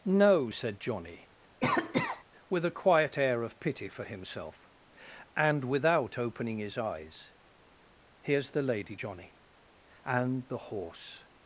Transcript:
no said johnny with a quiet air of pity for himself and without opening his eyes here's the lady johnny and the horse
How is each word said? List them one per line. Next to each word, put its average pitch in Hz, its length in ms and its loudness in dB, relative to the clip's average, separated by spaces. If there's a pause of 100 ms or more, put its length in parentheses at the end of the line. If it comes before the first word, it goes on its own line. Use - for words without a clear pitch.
no 190 480 6
said 107 300 -4
johnny 85 520 -8 (1160)
with 175 160 0
a 170 60 0
quiet 156 480 4
air 127 240 4
of 113 160 -6
pity 117 300 -4
for - 160 -10
himself 92 640 -10 (680)
and 151 280 4
without 139 520 2
opening 117 420 -4
his 104 200 -6
eyes 82 540 -8 (920)
here's 143 280 0
the 147 120 0
lady 110 340 -2
johnny 92 440 -12 (680)
and 127 460 0
the - 240 -8
horse - 540 -10 (200)